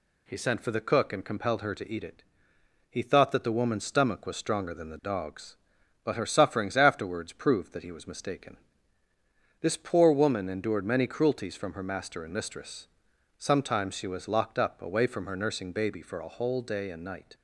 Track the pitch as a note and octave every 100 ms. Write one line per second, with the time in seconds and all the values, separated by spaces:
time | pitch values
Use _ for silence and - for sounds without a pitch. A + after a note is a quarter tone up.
0 | _ _ _ G2+ C3 A2+ - A2 - C#3+
1 | - G2+ - G#2 A#2+ A2 G#2+ G2 G2+ G#2+
2 | E2+ - _ _ _ _ _ _ _ B2
3 | - C#3+ C3+ B2+ A#2+ A2+ B2 G#2+ - D3
4 | C3+ F2+ - F2 - G#2 F2+ D#2+ D#2+ D#2
5 | G2+ F#2+ D2+ - - _ _ _ _ _
6 | - A#2 G#2+ - D3 A#2 G2+ B2+ C#3+ -
7 | G2 F2 E2 - D3 A#2+ - F2 E2+ D#2+
8 | - - - E2+ - - _ _ _ _
9 | _ _ _ _ _ _ D#3+ - - F3
10 | E3 C#3+ D3 A2+ F#2 F#2 A2 G#2+ F#2+ B2+
11 | B2 - D#3 - F#2+ - G2 F2+ F#2+ F#2+
12 | - F2 D#2+ G2 - D2+ - - - _
13 | _ _ _ _ - C#3+ C3 A2 F#2+ -
14 | G2+ F#2 G2+ A2 G#2 - A2+ - F2+ G2+
15 | B2 G#2+ F#2 F#2+ G#2+ - F#2 F#2+ G#2+ F#2+
16 | - F2 D#2+ - A#2+ B2+ A2+ G2+ G2 E2
17 | F2+ F2+ - -